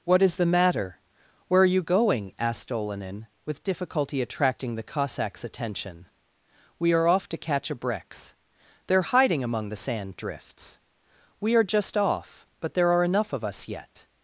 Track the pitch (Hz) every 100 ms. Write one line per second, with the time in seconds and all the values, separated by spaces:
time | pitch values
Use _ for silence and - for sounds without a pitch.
0 | - 180 190 - 170 175 180 135 95 -
1 | _ _ _ _ _ 185 190 185 170 185
2 | 233 127 98 - 120 117 - 117 107 101
3 | 95 101 110 _ - 151 - 175 180 165
4 | 143 135 123 - 139 - 120 113 - 151
5 | 143 - 107 - 113 - 113 98 98 85
6 | 90 _ _ _ _ _ _ _ 170 165
7 | 165 190 - 156 - 143 - 131 127 98
8 | - - - _ _ _ _ _ - 185
9 | 180 247 269 151 123 117 104 104 - 113
10 | 98 92 104 78 - - - - _ _
11 | _ _ _ _ 214 233 208 214 202 208
12 | 190 95 - - _ _ 165 - 175 175
13 | 175 196 214 127 107 - - 87 - -
14 | _ _